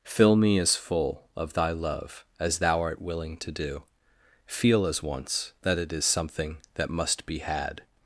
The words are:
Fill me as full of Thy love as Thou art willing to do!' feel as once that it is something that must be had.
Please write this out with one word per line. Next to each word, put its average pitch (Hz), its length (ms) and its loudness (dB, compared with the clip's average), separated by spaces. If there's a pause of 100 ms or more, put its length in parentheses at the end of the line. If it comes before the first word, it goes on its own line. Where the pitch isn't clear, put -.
Fill 110 320 6
me 107 240 6
as 85 160 4
full 78 480 -2 (120)
of 80 180 -6
Thy 82 180 0
love 78 540 -6 (140)
as 82 200 0
Thou 85 220 4
art 80 200 -4
willing 82 360 -6
to - 140 -8
do!' 73 320 -6 (640)
feel 113 400 2
as 80 160 -2
once - 600 -6
that 92 160 0
it 85 160 -4
is 78 120 -2
something 78 520 -2 (180)
that 76 140 -2
must 82 360 -2
be 78 140 -6
had. - 420 -6 (240)